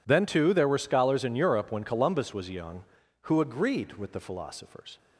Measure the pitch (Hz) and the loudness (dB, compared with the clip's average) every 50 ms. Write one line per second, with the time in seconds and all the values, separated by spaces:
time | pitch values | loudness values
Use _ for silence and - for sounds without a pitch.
0 | _ 110 139 175 202 - - 165 151 160 208 175 147 139 139 135 - - - 131 | _ 4 4 4 4 2 2 2 4 4 4 4 4 4 2 0 0 2 2 4
1 | 127 131 135 131 123 123 117 127 170 185 127 107 101 - 113 107 104 - 117 113 | 4 4 2 0 0 -2 -2 0 2 2 2 0 0 -2 -6 -6 -4 -2 0 2
2 | 131 170 190 147 123 - - 101 92 90 92 87 85 82 87 90 98 _ _ _ | 2 2 2 0 -4 -4 -6 -8 -8 -6 -8 -10 -10 -10 -12 -14 -16 _ _ _
3 | _ _ _ _ _ - 160 156 156 135 117 135 196 262 277 170 104 - - 101 | _ _ _ _ _ 0 2 2 2 0 -2 -2 -2 -2 -2 -4 -6 -8 -8 -10
4 | 101 - - 95 - - 95 90 80 67 - - - - - - _ - - _ | -10 -8 -8 -12 -10 -8 -8 -8 -8 -10 -12 -14 -18 -18 -20 -20 _ -20 -20 _
5 | _ _ _ | _ _ _